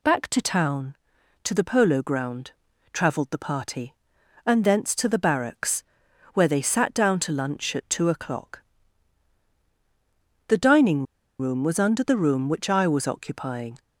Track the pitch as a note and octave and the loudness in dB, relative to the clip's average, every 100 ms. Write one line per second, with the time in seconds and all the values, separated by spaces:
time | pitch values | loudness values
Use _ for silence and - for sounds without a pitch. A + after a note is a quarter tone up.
0 | - D#4 - - - F#3 D#3 C#3 C3+ - | 2 0 0 -4 0 0 0 -2 -8 -14
1 | _ _ _ _ - G#3 G3 B3+ G#3+ C3+ | _ _ _ _ -4 -2 2 4 4 4
2 | C3 C3+ B2+ B2 B2+ _ _ _ _ - | 0 -2 -2 -8 -14 _ _ _ _ 0
3 | E3 D#3 C#3+ D#3 - C#3 B2 - B2 _ | 0 0 -4 -6 -6 -6 -6 -10 -12 _
4 | _ _ _ _ - A#3 G3+ G3+ - - | _ _ _ _ 0 2 4 2 0 -4
5 | A#3+ G#3+ F3 C#3 A#2 - - - _ _ | -2 0 2 0 -4 -6 -6 -6 _ _
6 | _ _ - - E3 D3 - A#3 B3 - | _ _ -6 2 2 2 0 0 0 0
7 | G3+ F#3 - C#3+ C3+ - - C#3 _ - | 0 0 -2 -4 -4 -6 -6 -6 _ -2
8 | E3+ D#3+ - C3 - - _ _ _ _ | 0 -2 -6 -10 -10 -20 _ _ _ _
9 | _ _ _ _ _ _ _ _ _ _ | _ _ _ _ _ _ _ _ _ _
10 | _ _ _ _ - G#3+ C4 D4+ A#3+ D3 | _ _ _ _ -2 2 6 6 6 2
11 | C3+ _ _ - C3 B2+ D3 E3+ G3+ A3+ | -2 _ _ -6 -4 0 -2 0 0 0
12 | C4 B3 D#3 C3 C3+ D#3 - F#3+ F#3 C#3+ | 0 2 2 2 -2 -4 -2 0 2 0
13 | C3+ - - C3+ C3+ B2 A#2 B2 _ _ | -2 -6 -10 -10 -8 -8 -10 -14 _ _